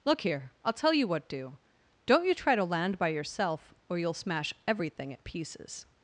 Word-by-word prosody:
Look 305 +2 +3
here, 140 -9 -2
I'll 230 - +3
tell 310 +7 +4
you 280 -6 +4
what 165 -3 -2
do. 135 -1 -8 0.5
Don't 295 +8 +7
you 370 - +5
try 285 -5 +4
to 200 - +3
land 180 +2 0
by 175 -3 +2
yourself, 155 +2 -3
or 175 -1 -2
you'll 170 -1 -1
smash 160 -4 -2
everything 165 -9 -2
at 125 - -16
pieces. 160 -3 -9
175 Hz, 200 wpm, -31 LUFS, 155-225 Hz, 0.5 s, Don't